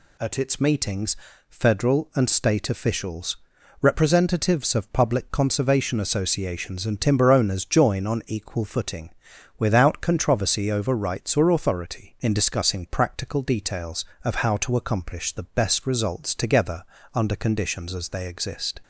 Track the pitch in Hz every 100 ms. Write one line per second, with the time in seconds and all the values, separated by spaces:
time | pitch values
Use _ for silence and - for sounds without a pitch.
0 | _ _ 113 - 131 - 143 147 - 98
1 | 107 - - - _ - 120 104 120 139
2 | - - 127 - 117 107 - - 117 -
3 | 98 82 - - _ _ _ - 139 -
4 | 156 175 175 175 - 170 - 113 - -
5 | 120 123 - - 135 - 131 139 - 113
6 | 101 107 92 - 92 90 - 92 104 104
7 | 143 139 127 135 107 95 - 160 131 98
8 | 101 117 - 107 - 123 107 120 - 85
9 | 82 - - - - - 107 117 139 -
10 | - 170 - 120 101 - 101 104 104 123
11 | 95 92 - 147 170 170 - 90 85 -
12 | - _ 117 104 - 117 - 95 87 -
13 | 120 - - 143 131 117 - 92 85 82
14 | - - 120 - 117 104 - 120 - 104
15 | - 85 - - 87 - 107 - 131 123
16 | 107 87 - - 110 131 90 82 - -
17 | - 123 107 104 113 107 92 - 85 90
18 | 87 95 90 87 101 - - -